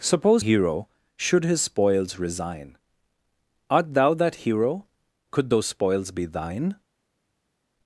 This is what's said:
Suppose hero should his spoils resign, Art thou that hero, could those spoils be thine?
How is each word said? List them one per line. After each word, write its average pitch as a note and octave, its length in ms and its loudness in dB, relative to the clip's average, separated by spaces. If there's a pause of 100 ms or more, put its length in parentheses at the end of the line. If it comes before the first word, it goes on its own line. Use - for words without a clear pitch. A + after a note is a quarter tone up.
Suppose G#3 400 2
hero G2+ 500 2 (260)
should F3 300 0
his E3 180 -2
spoils F#2+ 560 0
resign, E2+ 580 -8 (960)
Art D#3 240 2
thou C#3 200 4
that E3 280 -2
hero, A#2 440 -2 (440)
could C3 220 0
those A2+ 160 2
spoils F#2+ 440 -2
be F#2 140 -6
thine? F2 540 -6 (1080)